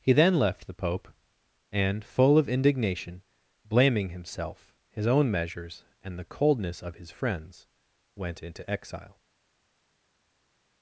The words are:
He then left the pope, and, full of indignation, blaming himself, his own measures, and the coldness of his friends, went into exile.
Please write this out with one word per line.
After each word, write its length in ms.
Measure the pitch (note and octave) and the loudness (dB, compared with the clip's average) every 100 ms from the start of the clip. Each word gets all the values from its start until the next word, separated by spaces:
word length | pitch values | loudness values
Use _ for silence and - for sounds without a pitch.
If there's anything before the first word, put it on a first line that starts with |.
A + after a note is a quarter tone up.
He 120 | - | 4
then 260 | B2+ F3 F3 | 4 4 4
left 260 | G2+ - | 2 0
the 80 | - | -12
pope, 360 | - F2+ F2+ - - _ _ _ _ _ | -6 -4 -4 -8 -20 _ _ _ _ _
and, 320 | G2+ G2 G#2 | 0 0 -2
full 360 | - - C3 D3+ | -4 2 6 6
of 100 | C#3 | 4
indignation, 720 | C3 C#3 C3+ G#2+ F2+ - F2+ _ _ _ _ | 2 2 2 -2 -2 -8 -14 _ _ _ _
blaming 460 | - A2 C3+ A2+ F#2+ | 0 4 4 2 -2
himself, 680 | F2 F2 - D#2+ - _ _ _ | -8 -12 -8 -8 -10 _ _ _
his 160 | - | -4
own 240 | A2 C#3 C3+ | 2 2 2
measures, 560 | F#2 E2+ F2 E2+ - _ _ | 0 -2 -6 -12 -16 _ _
and 140 | F#2+ F2+ | -10 -10
the 80 | |
coldness 560 | F2 - D3 C3+ F#2 E2+ | -12 0 2 2 -2 -4
of 160 | F2 E2 | -10 -12
his 160 | E2+ | -18
friends, 560 | - B2+ F2 D#2+ - _ _ _ _ _ - | -6 -4 -4 -8 -20 _ _ _ _ _ -8
went 260 | F2+ E2 | -8 -6
into 260 | E2+ - F#2 | -12 -12 -6
exile. 480 | G2+ - - F2 _ _ _ _ _ _ _ _ _ _ _ _ _ _ _ _ _ | -8 -6 -14 -14 _ _ _ _ _ _ _ _ _ _ _ _ _ _ _ _ _